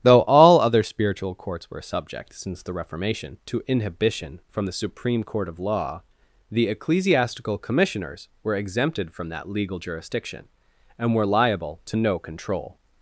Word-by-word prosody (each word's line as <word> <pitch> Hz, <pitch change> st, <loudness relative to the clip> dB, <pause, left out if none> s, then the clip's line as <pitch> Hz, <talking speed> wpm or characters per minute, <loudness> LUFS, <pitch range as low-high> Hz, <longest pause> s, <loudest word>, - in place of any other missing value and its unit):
Though 125 Hz, -1 st, +10 dB
all 165 Hz, +4 st, +10 dB
other 115 Hz, -3 st, +5 dB
spiritual 100 Hz, -4 st, -3 dB
courts 90 Hz, -3 st, -9 dB
were -, -, -11 dB
subject, -, -, -8 dB
since 90 Hz, -1 st, -10 dB
the 90 Hz, -, -8 dB
reformation, 95 Hz, +7 st, -5 dB
to 120 Hz, -, -4 dB
inhibition 110 Hz, -4 st, -1 dB
from 105 Hz, -, -4 dB
the 95 Hz, -, -3 dB
supreme 110 Hz, +4 st, -3 dB
court 105 Hz, -4 st, -5 dB
of 85 Hz, +1 st, -14 dB
law, 105 Hz, +4 st, -3 dB, 0.5 s
the 115 Hz, +2 st, +2 dB
ecclesiastical 125 Hz, -, +1 dB
commissioners -, -, -1 dB
were 110 Hz, -1 st, -1 dB
exempted 100 Hz, -, -2 dB
from 85 Hz, 0 st, -9 dB
that 80 Hz, +2 st, -9 dB
legal 100 Hz, -2 st, -4 dB
jurisdiction, 80 Hz, -1 st, -8 dB, 0.5 s
and 115 Hz, 0 st, 0 dB
were 110 Hz, -1 st, +3 dB
liable 100 Hz, -7 st, +1 dB
to 110 Hz, -, -4 dB
no 105 Hz, -6 st, +1 dB
control. 80 Hz, 0 st, -7 dB
105 Hz, 150 wpm, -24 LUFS, 90-115 Hz, 0.5 s, Though